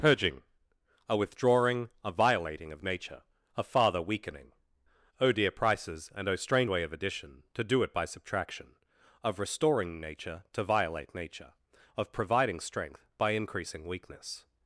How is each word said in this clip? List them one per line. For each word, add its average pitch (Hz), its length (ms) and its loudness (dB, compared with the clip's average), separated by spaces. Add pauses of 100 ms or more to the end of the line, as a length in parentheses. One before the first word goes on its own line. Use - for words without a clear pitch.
Purging; 98 400 4 (680)
a 113 80 2
withdrawing, 123 760 2 (120)
a 104 80 -4
violating 85 640 2
of 76 80 -14
nature, - 400 -6 (340)
a - 60 -2
farther 101 400 2
weakening. 82 500 -6 (680)
O 131 120 4
dear 104 200 2
prices, 95 640 -2
and 98 120 -4
O 95 80 2
strange 127 360 0
way 92 160 0
of 80 100 -6
addition, 78 480 -8 (140)
to 120 80 -4
do 123 180 2
it - 140 -2
by 85 100 0
subtraction; - 680 -8 (480)
of 101 160 -2
restoring 101 600 0
nature, 80 440 -10 (100)
to 110 100 -4
violate 87 520 0
nature; - 380 -10 (440)
of - 160 -4
providing 113 460 2
strength, - 480 -8 (100)
by 107 140 2
increasing 98 560 -6
weakness. - 580 -12 (220)